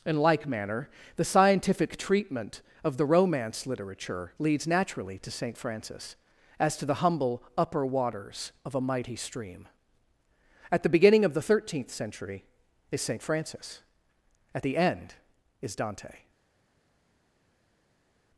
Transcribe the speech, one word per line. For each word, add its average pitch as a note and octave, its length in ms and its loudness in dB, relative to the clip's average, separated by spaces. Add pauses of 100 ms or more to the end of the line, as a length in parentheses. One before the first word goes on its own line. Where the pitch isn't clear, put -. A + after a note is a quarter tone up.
In D#3 120 0
like D#3 300 4
manner, A2+ 420 -4 (260)
the E3+ 100 0
scientific F#3+ 720 4
treatment E3 640 -2 (220)
of C#3+ 140 -2
the D3+ 80 2
Romance D3 640 2
literature F#2+ 720 -8
leads D3+ 260 0
naturally D3 520 -2
to - 140 -12
Saint - 260 -6
Francis - 580 -10 (420)
as D3+ 200 0
to D3+ 80 -6
the C3+ 100 0
humble C#3 480 0 (140)
upper E3+ 280 0
waters A#2+ 680 -4 (120)
of B2+ 100 -8
a C3 80 0
mighty B2+ 360 -4
stream; F#2+ 500 -12 (1040)
at F3 120 2
the F3 60 4
beginning G3+ 360 8
of D3+ 80 2
the D#3 80 0
Thirteenth G3 500 0
Century G2 560 -8 (460)
is C#3 100 -2
Saint A2+ 220 -4
Francis, - 580 -4 (720)
at - 120 -4
the C3+ 120 0
end D3 400 0 (460)
is A2+ 160 -8
Dante. - 480 -8 (2250)